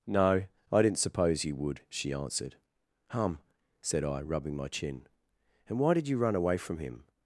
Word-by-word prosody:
"No, 95 -2 +5 0.3
I 105 - +8
didn't 110 -1 +4
suppose 85 -5 +3
you 75 -2 -3
would," 70 -2 -4
she 70 - -3
answered. 70 -2 -4 0.6
"Hum!" 105 -8 0 0.4
said - - 0
I, 70 -2 -2
rubbing 75 -1 -4
my 70 -1 -5
chin. 70 -2 -6 0.6
"And 110 +4 -3
why 155 +5 +6
did 165 -4 +1
you 135 -2 +1
run 115 -3 +3
away 90 0 +2
from 85 -2 -7
him?" 60 -5 -10
80 Hz, 180 wpm, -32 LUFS, 70-105 Hz, 0.6 s, I